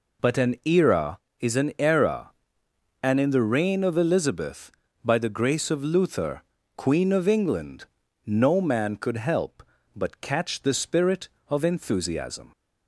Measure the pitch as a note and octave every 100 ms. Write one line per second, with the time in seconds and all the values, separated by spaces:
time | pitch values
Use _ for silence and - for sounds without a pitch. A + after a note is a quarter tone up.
0 | _ _ B2 B2+ B2 B2 D#3 F3 D3 F2
1 | D2 G2 _ _ A#2+ A#2+ D3 - D3 D#3+
2 | G2 B1+ - _ _ _ _ _ _ _
3 | C3 C3+ C#3 C3 A2 B2+ F#3 G3 F#3+ E3
4 | E3+ F#3 D3 E2+ D2 - - _ _ _
5 | A#2 A#2 A2+ G#2 B2 D3+ - D3+ C#3+ F3
6 | F#3 - D#2+ C2+ _ _ _ - C3 D3+
7 | F#3 F#3+ F3+ A3 F#3 F#2 C#2+ C2+ - _
8 | _ _ - G#2+ C3 F#3 F3 A#2 G#2 G#2
9 | B2 A2+ B2 C#3+ D2+ _ - _ _ -
10 | - - - C#3+ F3 - C3+ B2+ - E3
11 | F3+ F#3 - _ _ C#3+ E3 F3 - G2
12 | E2+ D#2+ C2 C2 B1 _ _ _